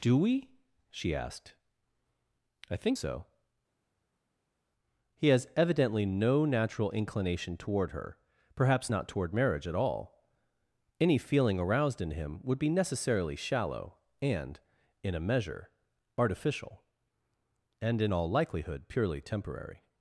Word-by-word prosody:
"Do 120 Hz, +2 st, +6 dB
we?" 260 Hz, -, +1 dB, 0.3 s
she -, -, -3 dB
asked. -, -, -8 dB, 1.2 s
"I -, -, -3 dB
think 235 Hz, +5 st, 0 dB
so. 265 Hz, -, -4 dB, 1.9 s
He 155 Hz, -, +2 dB
has 130 Hz, -1 st, +6 dB
evidently 140 Hz, -11 st, +4 dB
no 115 Hz, +10 st, +3 dB
natural 110 Hz, -5 st, +1 dB
inclination 90 Hz, -5 st, -3 dB
toward 95 Hz, -2 st, -1 dB
her -, -, -10 dB, 0.4 s
perhaps 130 Hz, -2 st, +3 dB
not 110 Hz, -, -1 dB
toward 90 Hz, -5 st, -3 dB
marriage -, -, +1 dB
at -, -, -5 dB
all. -, -, -3 dB, 0.7 s
Any 160 Hz, -4 st, +6 dB
feeling 120 Hz, -8 st, +3 dB
aroused 125 Hz, +6 st, +1 dB
in 80 Hz, -3 st, -4 dB
him 75 Hz, -1 st, -7 dB
would 130 Hz, 0 st, 0 dB
be 150 Hz, -, +1 dB
necessarily 125 Hz, -, +1 dB
shallow -, -, -3 dB, 0.2 s
and, -, -, -2 dB, 0.4 s
in 95 Hz, -4 st, -3 dB
a 80 Hz, -, -5 dB
measure, 120 Hz, +5 st, -2 dB, 0.5 s
artificial, -, -, -1 dB, 1.0 s
and 115 Hz, 0 st, 0 dB
in 105 Hz, -2 st, +2 dB
all 85 Hz, -2 st, 0 dB
likelihood 85 Hz, -, -2 dB
purely 70 Hz, -, -1 dB
temporary. 100 Hz, -, -8 dB
115 Hz, 125 wpm, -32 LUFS, 90-140 Hz, 1.9 s, Do